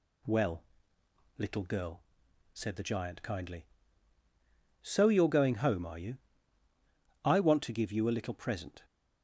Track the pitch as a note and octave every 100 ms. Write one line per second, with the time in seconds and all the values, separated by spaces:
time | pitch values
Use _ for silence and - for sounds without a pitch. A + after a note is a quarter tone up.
0 | _ _ - A2 G2 E2 _ _ _ _
1 | _ _ _ - G#2 G#2+ F#2+ G2+ F2 E2+
2 | _ _ _ _ _ - A2 F#2+ F#2+ G#2
3 | F2+ F2 - G2+ E2+ E2+ - _ _ _
4 | _ _ _ _ _ _ _ _ - -
5 | G#3+ G3+ E3 D3 C3+ A2 C3+ F#2+ E2+ E2
6 | F#2+ C3 _ _ _ _ _ _ _ _
7 | _ _ C#3 F3+ E3+ D3+ - A2 G#2 G#2
8 | A2+ A#2 A#2 A#2 - F#2+ E2+ - _ _
9 | _ _